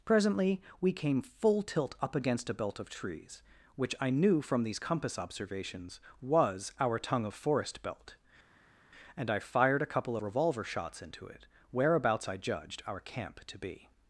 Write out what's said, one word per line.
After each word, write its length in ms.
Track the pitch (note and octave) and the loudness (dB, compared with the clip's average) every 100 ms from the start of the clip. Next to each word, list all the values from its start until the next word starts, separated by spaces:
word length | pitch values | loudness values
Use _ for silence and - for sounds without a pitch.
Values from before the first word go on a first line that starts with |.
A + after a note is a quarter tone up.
Presently 560 | - A3 G#3 G3 F#3+ F#3+ - - | 6 6 6 4 2 0 -4 0
we 140 | F#3 | 0
came 280 | F#3 D3 C3+ | 2 2 2
full 400 | - - A3 G#3 | 0 2 4 4
tilt 340 | G3 E3+ C3 - | 2 -2 -2 -4
up 140 | C3+ | -2
against 340 | D3 B2+ A#2+ - | 0 0 0 -2
a 60 | |
belt 240 | A2 G2+ - | -4 -4 -4
of 100 | G2+ | -12
trees 520 | - G2+ D#2+ - - - - - - | -8 -8 -8 -12 -20 -20 -20 -18 -4
which 180 | B2+ - | -4 -2
I 100 | C3+ | 0
knew 320 | C3+ G3 D#3+ | 4 6 4
from 220 | - B2+ | 2 0
these 160 | A2+ G#2 | 0 -4
compass 380 | - E3 C#3+ - | -2 -2 -2 -6
observations 840 | F2+ - G2+ F#2+ F#2 F2+ F2+ - - - | -8 -8 -6 -6 -6 -10 -12 -16 -20 -14
was 540 | B2+ D#3+ B2 F#2+ G2+ - | 2 4 4 0 -10 -2
our 200 | C3 A2+ | 0 0
tongue 260 | - B2+ | 0 0
of 80 | G#2+ | 0
forest 480 | - D3 C#3 - - | -4 0 0 0 -8
belt, 360 | - - - - _ - _ _ _ _ _ - - - | -10 -10 -16 -20 _ -20 _ _ _ _ _ -20 -16 -6
and 120 | A2+ | -2
I 120 | G2+ | -2
fired 420 | - B2 C3 C#3 | 0 4 6 4
a 100 | D3+ | 2
couple 240 | C3+ B2+ A#2 | -2 -2 -4
revolver 420 | G#2 A#2 E3 A#2+ | -2 2 0 0
shots 380 | G2 - E2 - | -4 -4 -6 -10
into 260 | E2 - G2 | -16 -14 -16
it, 200 | - - _ _ | -16 -20 _ _
whereabouts 580 | A#2+ D3 E3+ B2 G#2+ - | 2 4 4 4 2 -2
I 80 | F#2+ | -6
judged 440 | A#2+ F2+ D#2 - - | -4 -4 -6 -12 -8
our 140 | F#2+ | -10
camp 400 | - - F2+ - - | -8 -10 -10 -12 -16
to 140 | F#2+ | -10
be. 300 | F#2+ D#2 - _ | -10 -10 -18 _